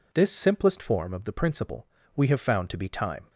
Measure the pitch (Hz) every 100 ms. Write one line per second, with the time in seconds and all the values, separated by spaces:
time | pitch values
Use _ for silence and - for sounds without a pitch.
0 | _ - 202 - 190 202 196 - - 101
1 | 85 92 - - 170 - - 58 - _
2 | _ - 139 139 - 104 90 90 95 -
3 | 98 73 -